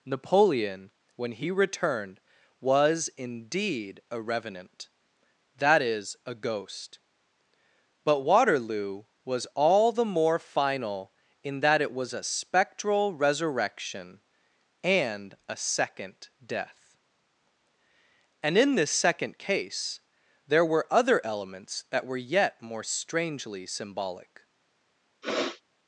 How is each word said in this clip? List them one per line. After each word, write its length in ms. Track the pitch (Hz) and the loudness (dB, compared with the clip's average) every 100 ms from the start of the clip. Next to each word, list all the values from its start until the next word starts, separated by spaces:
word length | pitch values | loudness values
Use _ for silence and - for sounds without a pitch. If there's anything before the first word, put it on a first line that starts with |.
Napoleon 840 | - 131 - 190 208 131 104 95 95 _ _ | -4 -6 2 6 6 4 -2 -6 -16 _ _
when 180 | - 120 | -8 -8
he 180 | 110 160 | -4 -4
returned 680 | 190 190 - 170 120 98 95 _ _ _ _ | 0 0 0 -2 -2 -6 -14 _ _ _ _
was 500 | 127 135 151 165 151 - | 2 4 4 2 -4 -8
indeed 840 | 123 120 113 175 208 131 101 90 _ | -10 -10 -6 -4 -2 -4 -6 -12 _
a 120 | 120 | -8
revenant, 680 | 110 117 110 92 92 _ - _ _ _ _ _ _ | -4 -4 -4 -12 -16 _ -20 _ _ _ _ _ _
that 260 | - 139 156 | 0 4 4
is, 340 | 123 110 98 - | 4 -2 -6 -12
a 80 | - | -12
ghost. 680 | 117 117 107 95 - - - _ _ _ _ _ _ _ _ _ _ | -6 -4 -4 -6 -16 -16 -20 _ _ _ _ _ _ _ _ _ _
But 180 | - 143 | 0 0
Waterloo 840 | 135 202 254 147 110 107 101 98 110 _ | 4 4 6 2 0 -4 -4 -8 -14 _
was 240 | - 127 - | -6 -6 -4
all 360 | - 151 196 226 | 2 6 6 4
the 120 | 220 | 2
more 340 | 226 170 160 160 | 0 2 2 0
final 720 | - - 139 135 110 101 95 _ _ _ | -2 0 0 0 -4 -6 -10 _ _ _
in 180 | 143 139 | -8 0
that 220 | 147 151 | 2 4
it 100 | 147 | 2
was 200 | 127 123 | -4 -6
a 100 | 113 | -6
spectral 920 | - - - 190 202 - 208 202 208 | -6 -8 0 2 2 -2 0 2 0
resurrection 1040 | 156 143 147 165 127 101 - - 104 90 101 _ _ _ _ _ _ | 2 2 2 -2 -2 -2 -4 -12 -12 -14 -20 _ _ _ _ _ _
and 500 | 170 190 127 104 98 - - | 0 2 0 -4 -12 -16 -12
a 80 | 95 | -8
second 720 | - - 131 - 98 _ - _ | -4 -2 -2 -4 -14 _ -20 _
death. 520 | 117 113 - _ _ _ _ _ _ _ _ _ _ _ _ _ _ _ _ _ | -8 -6 -6 _ _ _ _ _ _ _ _ _ _ _ _ _ _ _ _ _
And 160 | 147 185 | 2 4
in 200 | 285 247 | 4 4
this 160 | 147 | 2
second 460 | - 180 - 120 - | 2 0 0 -6 -6
case 640 | - 190 98 - - - _ _ _ _ - | -2 -2 -2 -8 -8 -12 _ _ _ _ 0
there 200 | 151 165 | 2 4
were 200 | 160 - | 0 4
other 300 | 202 254 214 110 | 2 4 2 2
elements 580 | 104 95 95 104 - - | -6 -8 -12 -12 -14 -4
that 160 | 131 123 | -4 -4
were 100 | 131 | -8
yet 460 | 123 180 165 _ | -2 0 0 _
more 220 | 113 110 | -10 -10
strangely 840 | 107 - - 165 170 139 113 98 92 | -6 -8 -4 -4 -2 -6 -8 -10 -10
symbolic. 800 | - 104 98 95 90 - - _ _ _ _ _ _ _ _ - - - - _ _ | -10 -8 -6 -6 -8 -14 -20 _ _ _ _ _ _ _ _ -4 -2 -4 -6 _ _